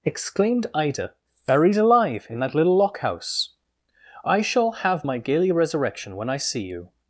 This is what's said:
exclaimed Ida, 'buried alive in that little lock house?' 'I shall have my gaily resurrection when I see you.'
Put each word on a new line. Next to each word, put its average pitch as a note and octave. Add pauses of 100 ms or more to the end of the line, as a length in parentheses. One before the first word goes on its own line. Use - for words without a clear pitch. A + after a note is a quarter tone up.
exclaimed A3
Ida, C#3+ (320)
'buried D#3+
alive G#3+
in A#2
that C3+
little F3+
lock G3
house?' - (720)
'I G3
shall A3+
have F#3
my C3
gaily D#3+
resurrection D3+
when G#2+
I C3+
see C3
you.' F2+ (200)